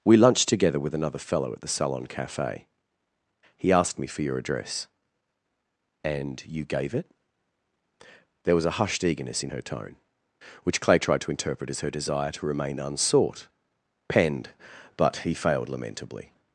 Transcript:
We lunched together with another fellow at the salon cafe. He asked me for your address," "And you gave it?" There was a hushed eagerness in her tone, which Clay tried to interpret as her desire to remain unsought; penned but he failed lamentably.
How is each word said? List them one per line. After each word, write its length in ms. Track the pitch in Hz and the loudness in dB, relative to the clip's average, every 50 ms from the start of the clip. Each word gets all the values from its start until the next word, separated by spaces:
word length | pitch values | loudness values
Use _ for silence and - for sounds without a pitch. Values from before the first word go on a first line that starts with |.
| _ | _
We 140 | 107 113 | 10 10
lunched 320 | 110 113 127 113 - - - | 10 10 8 8 6 2 0
together 300 | 120 95 95 85 71 73 | 2 4 4 2 2 0
with 160 | 71 73 73 | -2 -2 -2
another 240 | 78 78 76 67 71 | -2 -4 -4 -4 -8
fellow 340 | - - 87 78 67 62 55 | -6 -2 -2 -2 -2 -4 -6
at 80 | - | -10
the 60 | - | -8
salon 400 | - - - 76 69 67 64 64 | -8 -4 -4 -2 -2 -4 -6 -8
cafe. 580 | - - - 65 64 - - 71 60 50 50 - _ _ _ _ _ _ _ _ _ _ _ _ _ _ _ _ _ _ | -10 -8 -8 -8 -6 -4 -6 -4 -4 -6 -10 -16 _ _ _ _ _ _ _ _ _ _ _ _ _ _ _ _ _ _
He 140 | _ - 90 | _ 2 4
asked 280 | 92 90 90 - - - | 4 4 4 2 -4 -8
me 80 | 67 | -8
for 160 | 71 - - 76 | -8 -6 -4 -4
your 140 | 69 64 | -2 -4
address," 500 | 64 - - 69 58 50 - - - - _ _ _ _ _ _ _ _ _ _ _ _ _ _ _ _ _ _ _ _ _ _ _ - | -4 -4 -4 -4 -4 -4 -8 -10 -10 -10 _ _ _ _ _ _ _ _ _ _ _ _ _ _ _ _ _ _ _ _ _ _ _ -4
"And 400 | 76 76 71 69 71 65 64 - | -4 -4 -4 -4 -6 -8 -12 -14
you 200 | - 80 78 73 | -10 -8 -8 -6
gave 300 | - 78 69 69 71 113 | -4 -4 -4 -4 -2 -4
it?" 100 | 139 185 _ _ _ _ _ _ _ _ _ _ _ _ _ _ _ _ _ _ _ - - - - _ _ _ _ _ | -6 -6 _ _ _ _ _ _ _ _ _ _ _ _ _ _ _ _ _ _ _ -20 -20 -20 -20 _ _ _ _ _
There 120 | 85 87 | 2 2
was 100 | 85 80 | 4 2
a 60 | 82 | 0
hushed 320 | 80 - 107 95 - - 92 | 0 0 -2 -2 0 0 0
eagerness 400 | 87 78 67 67 62 60 - | 0 0 -2 -6 -8 -6 -6
in 100 | 69 | -6
her 140 | 67 67 62 | -6 -8 -10
tone, 340 | - - - 58 50 50 - _ _ _ _ _ _ _ _ _ - - - - _ | -8 -8 -10 -10 -10 -14 -16 _ _ _ _ _ _ _ _ _ -20 -20 -20 -4 _
which 180 | 90 - - | -2 -2 0
Clay 160 | - - 90 | 4 4 4
tried 240 | 82 - - 76 69 | 4 6 2 0 0
to 100 | - - | 0 -4
interpret 380 | 73 - - 80 67 - 69 64 | -6 -4 -4 -6 -4 -6 -6 -8
as 100 | 67 - | -6 -6
her 100 | - 73 | -6 -4
desire 420 | 69 76 71 78 73 71 71 73 | -4 -4 -4 -2 -2 -2 -2 -4
to 140 | 73 - - | -6 -4 -4
remain 340 | 76 73 71 71 69 69 69 | -2 -2 -2 -2 -4 -4 -4
unsought; 680 | 69 71 71 71 - - - 143 101 - - - - _ _ _ _ _ _ _ _ _ _ _ _ _ | -6 -6 -4 -2 0 4 4 4 4 2 -2 -10 -20 _ _ _ _ _ _ _ _ _ _ _ _ _
penned 400 | - 110 87 78 71 64 58 - - _ - - - - - - _ | 2 4 4 4 0 -4 -8 -12 -18 _ -20 -20 -20 -20 -20 -20 _
but 200 | - 80 69 - | 2 2 2 2
he 160 | - - 85 80 | -2 -4 -4 -4
failed 360 | - - 85 73 65 60 60 | 0 0 0 0 0 -2 -6
lamentably. 600 | 65 64 60 55 52 - 69 - 58 50 50 _ _ _ _ _ | -8 -8 -8 -10 -10 -12 -14 -12 -14 -14 -14 _ _ _ _ _